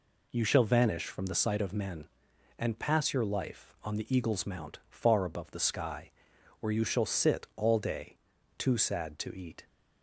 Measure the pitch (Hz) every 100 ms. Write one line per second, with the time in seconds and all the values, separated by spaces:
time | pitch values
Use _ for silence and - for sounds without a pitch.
0 | _ _ _ 120 110 139 107 120 120 85
1 | - - 92 90 113 104 98 98 98 82
2 | 73 _ _ _ _ - 117 110 - 156
3 | - 135 107 101 78 - - _ 107 107
4 | 107 131 113 101 - 90 76 - _ -
5 | 117 107 90 82 82 85 - - 82 76
6 | 82 _ _ _ - _ 110 107 110 -
7 | 110 - 160 117 - - 110 113 98 76
8 | 76 _ _ _ _ _ 135 117 - 92
9 | 80 78 98 95 87 - - _ _ _